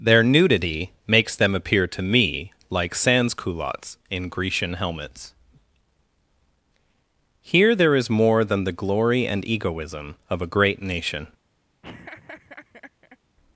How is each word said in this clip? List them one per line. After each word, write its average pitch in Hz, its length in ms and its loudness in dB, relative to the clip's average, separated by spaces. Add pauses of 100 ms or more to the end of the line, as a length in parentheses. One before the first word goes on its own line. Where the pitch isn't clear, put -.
Their 113 200 6
nudity 110 680 2 (120)
makes 110 300 2
them 101 180 4
appear 95 320 2
to - 160 -10
me 92 500 0 (200)
like 87 240 -4
sans 123 400 2
culottes - 640 -8 (120)
in 90 200 -8
Grecian 90 440 -4
helmets.... 82 600 -10 (2000)
Here 214 320 2
there 165 200 4
is 127 140 0
more 113 340 4
than 98 200 0
the 92 80 -2
glory 110 560 0
and 101 220 -4
egoism 78 680 -6 (140)
of 90 120 -4
a 87 40 -4
great 98 360 2
nation. 85 460 -8 (2250)